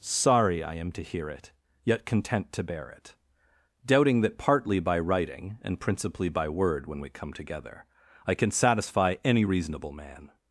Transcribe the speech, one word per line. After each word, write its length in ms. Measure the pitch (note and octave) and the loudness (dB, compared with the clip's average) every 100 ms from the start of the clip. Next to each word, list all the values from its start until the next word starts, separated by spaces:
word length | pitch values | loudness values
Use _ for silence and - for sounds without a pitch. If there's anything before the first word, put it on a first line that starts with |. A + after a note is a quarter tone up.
Sorry 600 | - - C#3+ B2 G#2 E2+ | -4 2 4 6 4 0
I 100 | D#2 | -4
am 180 | E2 F2 | -6 -6
to 100 | - | -8
hear 260 | E2 F2 D2+ | -8 -6 -6
it, 220 | C#2 - _ _ _ | -10 -16 _ _ _
yet 220 | - A2+ - | 0 0 0
content 440 | A2 - G#2+ - | -2 0 -4 -4
to 100 | - | -8
bear 260 | F2 E2 B1+ | -6 -8 -10
it, 240 | - - _ _ _ _ _ _ _ | -16 -20 _ _ _ _ _ _ _
doubting 360 | B2 C3+ C#3+ A#2+ | 4 6 6 4
that 180 | G#2+ - | 2 0
partly 420 | - C#3+ G#2 F#2+ | 2 2 2 0
by 180 | F2 F2 | 2 0
writing, 600 | E2 F#2 E2 - F#2+ A2 | 2 0 0 -6 -12 -8
and 180 | G2+ F#2 | -6 -4
principally 520 | - G2 - - F2+ | -2 -2 -4 -2 -2
by 180 | E2+ D#2 | 0 -2
word 380 | E2 F#2 D2 C#2 | 0 0 0 -6
when 160 | C#2+ | -10
we 80 | C#2+ | -12
come 240 | - D2 | -12 -12
together, 500 | - D2+ D2+ - - - _ _ - | -12 -10 -10 -12 -20 -20 _ _ -8
I 100 | - | -4
can 180 | F#2 A2 | 0 0
satisfy 640 | - B2 A2 - G#2 F#2 F#2 | 2 2 2 0 2 2 2
any 200 | C3+ A#2+ | 2 2
reasonable 500 | G2+ F#2 D#2 D2 D2 | 4 0 -2 -6 -10
man. 400 | D2 D2 C#2+ D2 _ _ | -12 -16 -18 -20 _ _